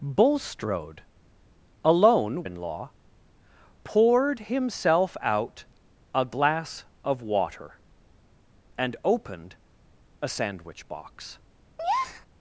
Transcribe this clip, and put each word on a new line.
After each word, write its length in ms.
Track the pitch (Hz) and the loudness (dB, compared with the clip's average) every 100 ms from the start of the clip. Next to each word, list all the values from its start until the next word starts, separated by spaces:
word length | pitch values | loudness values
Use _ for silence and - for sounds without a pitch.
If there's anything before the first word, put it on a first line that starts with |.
Bulstrode, 1000 | 143 135 254 294 - - 107 92 78 78 - _ _ _ _ _ _ _ | -2 4 4 4 -4 -6 -2 -2 -4 -16 -20 _ _ _ _ _ _ _
alone 600 | 160 170 208 220 104 147 | 4 6 6 6 0 -4
in 140 | 123 87 | -8 -8
law, 380 | 87 80 127 _ _ _ _ _ _ - - _ | -8 -8 -10 _ _ _ _ _ _ -20 -20 _
poured 640 | - 208 233 240 277 247 208 | 0 4 6 6 2 -2 -4
himself 680 | 262 254 - 175 165 185 - | -2 -2 0 2 4 2 -2
out 460 | 123 107 113 - - _ _ _ _ | 0 0 -2 -10 -20 _ _ _ _
a 140 | 135 127 | -2 -2
glass 600 | 120 143 160 156 - - _ | 2 2 0 -6 -16 -18 _
of 180 | 139 131 | -4 -4
water, 580 | 113 104 85 - 76 - _ _ _ _ _ _ _ _ _ - | 0 0 0 -6 -18 -20 _ _ _ _ _ _ _ _ _ -4
and 200 | 127 117 | -4 -2
opened 520 | 180 226 - 87 87 - _ _ _ _ _ _ | 0 0 -2 -12 -14 -20 _ _ _ _ _ _
a 80 | 135 | -8
sandwich 600 | - 107 92 82 - - | -4 -4 -6 -14 -18 -12
box. 500 | 76 - - - - _ _ _ - 679 988 1047 - - _ | -12 -12 -18 -18 -18 _ _ _ -8 -2 -2 -2 -10 -20 _